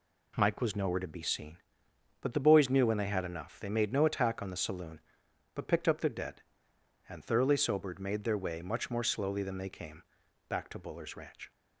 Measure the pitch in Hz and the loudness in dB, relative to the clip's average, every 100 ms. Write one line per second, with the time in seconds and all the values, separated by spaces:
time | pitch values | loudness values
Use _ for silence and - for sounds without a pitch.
0 | _ _ _ - 107 - 117 101 98 90 | _ _ _ 2 2 2 -2 0 0 0
1 | 87 82 82 - 78 82 _ _ _ _ | -4 -6 -6 -6 -8 -14 _ _ _ _
2 | _ _ 135 139 139 156 127 135 120 107 | _ _ -4 4 8 8 8 4 4 2
3 | 98 101 90 85 78 - 101 110 104 131 | 0 -2 -2 -6 -8 -10 -2 0 2 2
4 | 151 - 120 - 98 90 - 92 82 80 | 2 2 0 0 -6 -4 -4 -4 -8 -12
5 | _ _ _ _ _ - - 165 - 147 | _ _ _ _ _ -10 -2 0 2 0
6 | 156 113 82 - _ _ _ _ _ _ | -2 -2 -8 -10 _ _ _ _ _ _
7 | - 87 - 117 131 143 - 101 95 85 | -14 -14 0 2 4 2 2 -2 -4 -6
8 | 98 107 113 107 90 82 87 113 - 120 | -4 -2 0 -2 -2 -4 -4 -4 -2 -2
9 | 117 - 98 101 98 95 95 - 78 80 | -2 -2 -2 -2 -2 -4 -8 -8 -14 -14
10 | _ _ _ _ _ 95 - 95 87 80 | _ _ _ _ _ -6 -6 -12 -10 -10
11 | 76 - 78 - - _ _ _ | -10 -12 -16 -16 -20 _ _ _